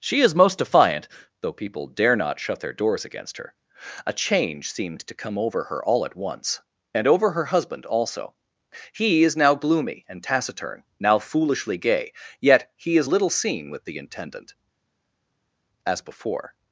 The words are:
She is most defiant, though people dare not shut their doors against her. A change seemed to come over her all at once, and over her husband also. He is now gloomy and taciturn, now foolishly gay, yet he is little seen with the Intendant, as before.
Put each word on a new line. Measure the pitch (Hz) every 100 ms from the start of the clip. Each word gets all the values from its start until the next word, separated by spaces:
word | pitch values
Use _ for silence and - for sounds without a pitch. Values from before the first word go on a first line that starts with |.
She | - 262
is | 240
most | 160 190 190
defiant, | 127 170 104 76 - - - _
though | 87
people | - 101 76
dare | 71 65 113
not | 117 73 71
shut | - 98
their | 76
doors | - 110 98
against | - - 50 -
her. | - _ _ _ - - -
A |
change | - - 196 101 73 -
seemed | - 90 82
to | -
come | - 110 101
over | 113 95
her | - 73
all | - 120
at | 80
once, | 87 95 67 - - _ _ _
and | 110 117
over | 180 214
her | 170
husband | 147 185 - 67
also. | - 113 113 - - _ _ _ _ - -
He | - 220 160
is | 160 151
now | 143
gloomy | 143 151 165 117 - -
and | 92
taciturn, | - 131 - - 62 - _ _
now | 104 107
foolishly | - 151 156 127 - 90
gay, | 117 92 - - - -
yet | 135 131 - _
he | 170 165
is | 147
little | 196 196
seen | - - 107 73
with | 71
the | - 73
Intendant, | 71 - 80 53 50 _ _ _ _ _ _ _ _ _ _ _ _ _ -
as | 90
before. | - - 113 - - _ _